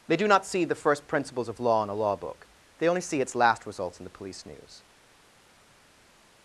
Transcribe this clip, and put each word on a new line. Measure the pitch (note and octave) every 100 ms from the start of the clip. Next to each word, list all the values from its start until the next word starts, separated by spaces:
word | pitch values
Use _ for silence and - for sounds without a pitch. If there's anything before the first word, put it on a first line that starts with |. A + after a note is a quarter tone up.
| -
They | E3
do | G#3
not | G3
see | F#3+ F#3+
the | D#3
first | C#3+ D3+ C#3+ -
principles | D3+ C3 B2 A#2
of | G#2+
law | B2 A2
in | G#2
a |
law | G#2 G#2+
book; | F#2+ E2+ - - - _ -
they | D#3+
only | F3+
see | F3 D3+
its | B2+
last | B2 A#2 A2
results | G#2+ G2+ F2+ -
in |
the | F#2 -
police | G2 F2+ -
news. | D2 - - _ _ _ _ _ _ _ _ _ _ _ _ _ _ _ _